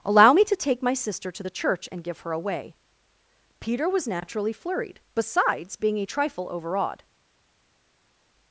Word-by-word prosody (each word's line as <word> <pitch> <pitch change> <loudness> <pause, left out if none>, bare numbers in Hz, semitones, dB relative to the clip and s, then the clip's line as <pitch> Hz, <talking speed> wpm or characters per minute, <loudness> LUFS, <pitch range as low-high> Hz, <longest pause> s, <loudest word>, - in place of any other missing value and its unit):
Allow 210 +4 +10
me 385 +7 +8
to 410 -1 +1
take 270 -9 -1
my 250 0 +2
sister 210 -8 -4
to 190 - -10
the 185 -1 -6
church 185 -1 -2
and 175 -2 -10
give 175 -1 -7
her 165 - -7
away." 165 +5 -5 0.8
Peter 245 +9 -1
was 375 -7 0
naturally 205 +3 -3
flurried, 355 +11 -6
besides 205 -4 +1
being 215 0 0
a 200 - -2
trifle 250 -5 -3
overawed. 175 +3 -3
210 Hz, 155 wpm, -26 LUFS, 180-255 Hz, 0.8 s, Allow